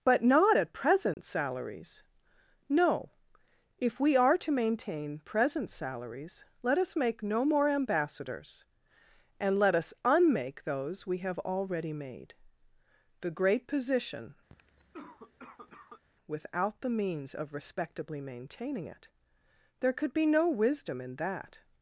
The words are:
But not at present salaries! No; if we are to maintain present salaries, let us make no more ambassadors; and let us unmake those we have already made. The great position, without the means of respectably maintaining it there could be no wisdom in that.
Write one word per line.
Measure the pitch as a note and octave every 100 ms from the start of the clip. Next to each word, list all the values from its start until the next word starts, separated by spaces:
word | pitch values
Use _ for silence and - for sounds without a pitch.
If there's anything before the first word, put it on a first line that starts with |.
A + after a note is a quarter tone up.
But | - B3
not | A#3+ C#4 G4+
at | F4 E3
present | - C4+ F#4+ G#3 D#3
salaries! | - E3+ C#3 B2+ A#2+ F#2+ - - _ _ _ _ _ _ _
No; | C#4+ F4 F3 - _ _ _ _ _ _ _
if | B3 -
we | C#4+
are | C4 B3 F4
to | -
maintain | C4+ A3+ A3+ - D#3 D3 D3
present | - G#3+ C4+ D#4+ A3
salaries, | - C3+ B2 A#2+ B2 D#3+ - - _
let | A#3+ D4+
us | F#4
make | E4 B3 A3+
no | G#3 A3
more | C#4+ D4 C#4+
ambassadors; | C#4+ C4 E3 D3 - B2+ F2+ - - _ _ _ _ _ _ _ _
and | G3 G3
let | G3+
us | F3 - -
unmake | A#3+ D#4 F4 G3 B2+ -
those | - C3+ C#3 F#3+
we | - F3+
have | F#3 F3
already | - F#3 F#3+ E3+ D#3+
made. | D3+ C3+ G2 C2 - - _ _ _ _ _ _ _
The | F3+
great | D#3+ F#3+ A#3 -
position, | C#4+ A#3+ B3+ - A#2 A2+ - _ - _ _ _ D#4 D4 - - _ B3+ - - - - - _ _ -
without | D3+ - F3 G3 -
the | B3+
means | A3+ G3 D#3 C3+
of | - D3
respectably | C#3+ - - E3 - D3+ D3
maintaining | C#3 A#2+ C3 - B3+ B3+ B2
it | - - _ _ _ _ _ _ _
there | B3+
could | B3+ D4
be | D#4
no | D#4 D4+ E4+
wisdom | A3+ A3 D4 - B2+
in | B2+ C3
that. | F3 F#3 - - _ _